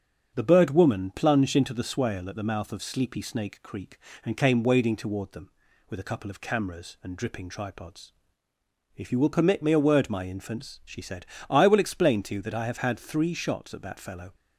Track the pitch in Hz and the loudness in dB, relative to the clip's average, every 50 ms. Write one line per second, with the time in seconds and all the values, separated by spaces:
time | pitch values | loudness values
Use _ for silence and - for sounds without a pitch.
0 | _ _ _ _ _ _ _ 127 113 104 170 180 175 151 135 170 180 143 107 92 | _ _ _ _ _ _ _ -6 4 6 8 8 8 6 6 6 6 6 4 0
1 | 95 95 - - - 156 147 139 135 131 - 147 127 - 120 117 113 - - - | -4 -6 -4 0 2 4 6 6 4 4 4 2 2 2 -2 -6 -6 -4 -2 -2
2 | 131 117 101 92 90 95 92 107 104 110 110 107 104 - 113 95 - - - 131 | -2 -2 -2 -4 -6 -8 -8 -4 -4 -2 -2 -2 -4 -6 -8 -10 -10 -8 -4 -4
3 | 131 - - - 95 - - 120 104 101 - _ _ - - 101 92 _ - _ | -4 -4 -4 -10 -10 -6 -6 -6 -6 -6 -10 _ _ -12 -10 -10 -12 _ -18 _
4 | _ - - - _ 113 110 - 143 135 123 117 113 127 127 127 113 117 110 - | _ -20 -20 -10 _ -6 -2 2 2 4 4 4 4 4 4 4 4 2 -2 -2
5 | - 107 104 101 98 - - - 101 _ _ _ _ _ _ _ _ _ - 92 | -4 -6 -6 -6 -6 -8 -12 -16 -16 _ _ _ _ _ _ _ _ _ -12 -12
6 | 98 - 117 - - 101 95 - - - 127 117 104 92 85 85 87 - - _ | -8 -8 -10 -8 -8 -14 -14 -12 -6 -4 -4 -2 -2 -4 -8 -12 -16 -18 -20 _
7 | - 92 90 90 120 120 - - 92 90 - - 104 98 - - 90 85 _ - | -12 -12 -8 -6 -8 -8 -8 -10 -12 -12 -10 -10 -10 -10 -10 -14 -18 -16 _ -20
8 | - - _ _ _ _ _ _ _ _ _ _ _ _ _ _ _ _ _ - | -20 -20 _ _ _ _ _ _ _ _ _ _ _ _ _ _ _ _ _ -16
9 | 120 - 131 123 139 151 - 165 160 175 196 - 151 151 160 156 143 151 151 143 | -6 -4 0 2 2 2 2 2 2 2 2 2 0 2 2 4 4 4 4 4
10 | 123 - 107 92 92 92 92 95 - - 113 120 - - - - - - - - | 2 0 -4 -6 -6 -8 -10 -10 -8 -8 -10 -10 -10 -14 -20 -20 -20 -16 -14 -14
11 | - - 95 90 - - - - - - - 139 175 202 208 208 185 - - - | -12 -12 -12 -12 -12 -16 -18 -18 -8 2 4 6 8 8 6 4 2 -2 0 2
12 | 185 156 117 104 98 - 101 101 95 110 104 113 113 120 120 - - 127 117 - | 4 4 4 2 -2 -4 -8 -6 -6 -6 -6 -4 -4 -6 -6 -2 -2 -2 -2 -4
13 | - - - 156 160 175 170 - - - 117 - - - - - 95 92 95 - | -8 -6 -2 -2 -2 -2 -2 -4 -4 -4 -6 -6 -8 -14 -14 -12 -12 -12 -14 -12
14 | - - 92 90 90 90 _ _ _ _ _ | -12 -14 -12 -12 -14 -16 _ _ _ _ _